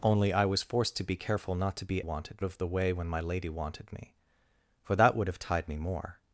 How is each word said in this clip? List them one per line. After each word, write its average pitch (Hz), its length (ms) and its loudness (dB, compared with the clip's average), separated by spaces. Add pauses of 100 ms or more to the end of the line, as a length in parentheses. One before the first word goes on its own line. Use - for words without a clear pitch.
Only 101 300 6
I 101 120 6
was 98 180 2
forced - 340 0
to - 60 -4
be 92 120 0
careful 98 400 -2
not 95 220 0
to - 80 -8
be 92 200 -2
wanted 76 440 -6
of 90 140 -6
the 90 100 -2
way 92 240 0
when 87 160 -2
my 82 120 -2
lady 87 300 -4
wanted 80 420 -8
me, - 220 -14 (680)
for 101 120 0
that 117 200 8
would 101 120 0
have 85 120 -6
tied 85 280 -2
me 76 100 -6
more. 85 420 -6 (140)